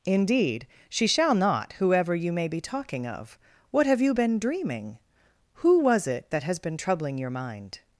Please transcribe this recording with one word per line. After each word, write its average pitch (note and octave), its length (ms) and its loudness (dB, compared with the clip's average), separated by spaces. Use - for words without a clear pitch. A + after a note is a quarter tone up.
"Indeed F#3+ 600 2
she - 180 0
shall D#4 280 2
not F3+ 380 0
whoever F3+ 420 2
you E3+ 160 -2
may E3+ 160 -2
be E3 120 -4
talking E3 460 -8
of. A2 320 -12
What D4 160 2
have C4+ 160 2
you C4+ 120 4
been A3+ 260 0
dreaming? F#3+ 600 -6
Who F4 260 4
was B3 260 2
it B2+ 260 -4
that D3 140 -2
has F3 140 -2
been D#3+ 180 -6
troubling D#3 420 -2
your C3 120 -4
mind?" A#2 500 -10